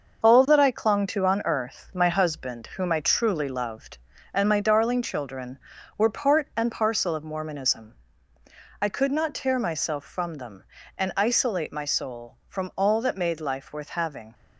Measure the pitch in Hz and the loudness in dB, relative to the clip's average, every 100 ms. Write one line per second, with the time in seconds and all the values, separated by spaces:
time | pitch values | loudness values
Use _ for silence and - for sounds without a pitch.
0 | _ _ 226 240 262 294 277 - 220 202 | _ _ 6 8 8 6 6 2 0 2
1 | 196 202 185 202 170 143 123 - - 180 | 0 0 2 2 0 -2 -4 -12 -12 0
2 | 175 170 175 156 131 120 113 - 180 160 | 2 4 2 0 -8 -8 -12 -6 -2 0
3 | - - 226 165 139 127 120 113 - - | 0 0 0 0 -2 -2 -4 -8 -16 -20
4 | - - - - 202 208 202 214 226 247 | -20 -20 -6 0 2 2 4 4 4 0
5 | 240 160 139 135 123 131 - - - - | -2 -4 -4 -6 -8 -10 -16 -20 -20 0
6 | 220 - 277 302 285 - 233 - 220 214 | 0 2 4 4 2 -2 -2 2 0 0
7 | 185 156 151 156 156 147 131 120 110 117 | -2 -4 -4 -6 -6 -4 -4 -4 -10 -20
8 | _ _ _ _ - - - - 208 - | _ _ _ _ -20 -20 -20 -4 -4 0
9 | 269 294 311 302 262 254 196 156 - 147 | 0 0 -2 -2 -2 0 -2 -2 -4 -4
10 | - - 175 156 123 95 - - - - | -6 -6 -6 -6 -10 -14 -20 -20 -20 -6
11 | 190 190 220 240 247 185 156 147 147 - | -4 0 0 0 0 -2 -4 -6 -4 -4
12 | 139 120 120 _ _ - 185 - 196 220 | -6 -8 -12 _ _ -6 -6 0 2 2
13 | 247 190 170 160 151 135 - 151 143 175 | 0 -2 -2 -2 -4 -4 -6 -12 -8 -4
14 | 165 139 110 - _ | -4 -6 -14 -20 _